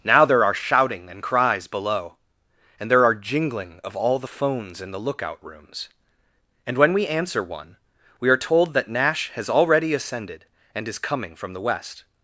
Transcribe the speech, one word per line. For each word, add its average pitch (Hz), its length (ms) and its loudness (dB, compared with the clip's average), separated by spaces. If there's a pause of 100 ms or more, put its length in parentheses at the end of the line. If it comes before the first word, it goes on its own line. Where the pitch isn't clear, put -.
Now 127 220 8
there 131 180 4
are 101 100 4
shouting 120 560 0
and 95 120 -16
cries 120 460 0
below 101 480 -4 (640)
and 107 100 -10
there 127 160 6
are 117 80 6
jingling 107 720 -4
of 101 120 -10
all 117 220 0
the 127 100 -8
phones 117 540 -4
in 95 120 -10
the 95 80 -6
lookout 101 440 -6
rooms 78 460 -16 (760)
and 123 120 -4
when 151 160 4
we 202 140 0
answer 156 360 -4
one 82 320 -12 (440)
we 127 100 2
are 127 80 6
told 165 360 2
that 127 160 0
Nash 135 440 -2
has 107 160 -6
already 160 440 4
ascended 110 520 -8 (280)
and 107 140 -6
is 107 100 -8
coming 101 380 -6
from 92 180 -10
the 92 80 -8
west. - 420 -6 (200)